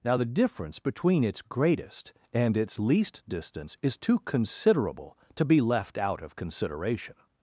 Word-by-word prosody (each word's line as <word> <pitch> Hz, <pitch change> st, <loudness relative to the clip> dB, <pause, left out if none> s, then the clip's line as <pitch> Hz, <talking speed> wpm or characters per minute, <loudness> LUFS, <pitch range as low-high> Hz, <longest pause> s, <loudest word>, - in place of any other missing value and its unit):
Now 125 Hz, +1 st, +3 dB
the 125 Hz, -, +1 dB
difference 115 Hz, -, -1 dB
between 165 Hz, +1 st, +2 dB
its 105 Hz, -, -3 dB
greatest -, -, -1 dB, 0.2 s
and 115 Hz, -2 st, +2 dB
its 110 Hz, 0 st, -2 dB
least 145 Hz, -, +1 dB
distance 80 Hz, -3 st, -8 dB
is 135 Hz, -5 st, 0 dB
too 235 Hz, +1 st, +2 dB
considerable 145 Hz, -, +1 dB, 0.2 s
to 160 Hz, -, +1 dB
be 155 Hz, 0 st, +7 dB
left 115 Hz, -4 st, 0 dB
out 100 Hz, -2 st, -2 dB
of -, -, -14 dB
consideration. -, -, -5 dB
120 Hz, 155 wpm, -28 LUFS, 110-160 Hz, 0.2 s, be